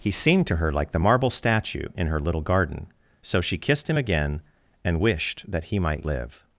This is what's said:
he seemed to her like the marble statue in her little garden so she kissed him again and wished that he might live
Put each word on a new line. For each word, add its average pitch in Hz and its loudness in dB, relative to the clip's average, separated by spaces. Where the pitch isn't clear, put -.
he 107 0
seemed 175 4
to 101 0
her 80 0
like 73 -2
the 82 2
marble 123 4
statue - -2
in 82 0
her 78 0
little 80 0
garden 85 0
so - 0
she 87 -2
kissed - -2
him 156 0
again 78 -2
and 85 2
wished 95 0
that 85 -4
he 104 -2
might 80 -2
live 65 -6